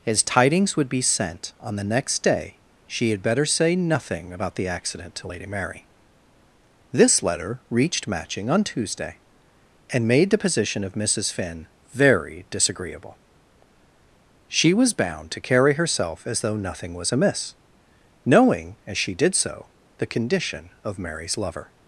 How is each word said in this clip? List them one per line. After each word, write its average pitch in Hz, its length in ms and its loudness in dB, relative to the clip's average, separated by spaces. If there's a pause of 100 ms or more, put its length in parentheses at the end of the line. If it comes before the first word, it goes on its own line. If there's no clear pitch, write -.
As 110 200 2
tidings 160 520 4
would 139 140 0
be 127 120 -2
sent - 580 -2
on 107 160 -8
the 101 80 -2
next 110 400 -2
day 90 340 0 (300)
she 113 240 0
had 101 100 -2
better 117 240 0
say 165 300 2
nothing 127 580 -2
about 95 220 -6
the 95 120 -2
accident 87 480 -8
to - 120 -12
Lady 87 200 -10
Mary. 92 420 -8 (1040)
This 190 300 4
letter 87 480 -4
reached - 380 0
Matching 95 420 -6
on 190 140 2
Tuesday 92 540 -6 (760)
and 117 160 0
made 147 240 6
the 208 80 4
position - 440 0
of 95 120 -8
Missus 104 360 -2
Finn 85 360 -8 (240)
very 92 580 4
disagreeable. - 680 -4 (1300)
She - 260 4
was 233 220 4
bound 82 360 -4
to 104 100 -10
carry 131 340 4
herself 104 500 -2
as 117 160 -4
though 107 140 -2
nothing 90 400 -6
was 87 160 -4
amiss, 151 440 0 (720)
knowing, 117 520 4 (100)
as 101 100 -6
she - 160 -4
did 160 220 2
so, - 320 -4 (320)
the - 80 -2
condition 117 640 -2 (120)
of 104 140 -6
Mary's 85 400 -8
lover. 87 340 -8 (180)